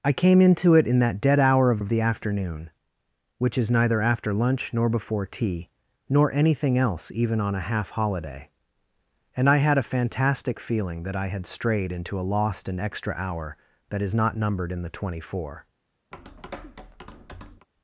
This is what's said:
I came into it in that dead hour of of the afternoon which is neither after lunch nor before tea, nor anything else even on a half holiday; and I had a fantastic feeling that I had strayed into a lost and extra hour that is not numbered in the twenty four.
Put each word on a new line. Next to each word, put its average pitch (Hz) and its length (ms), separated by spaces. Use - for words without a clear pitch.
I 143 100
came 185 280
into 180 320
it 160 140
in 123 120
that 117 220
dead 143 180
hour 131 300
of 107 120
of 104 120
the 113 120
afternoon 98 720
which 123 220
is 110 120
neither 117 300
after 110 320
lunch 123 400
nor 117 160
before 107 360
tea, 90 460
nor 143 240
anything 143 440
else 113 360
even 113 260
on 101 160
a 95 60
half 107 300
holiday; 85 600
and 131 120
I 143 100
had 147 180
a - 160
fantastic 127 680
feeling 90 460
that 95 100
I 98 120
had 95 200
strayed 101 460
into 90 260
a 92 60
lost 104 420
and 92 140
extra 104 380
hour 82 380
that 101 120
is 98 120
not 110 200
numbered 101 380
in 90 80
the 87 80
twenty 85 320
four. 80 460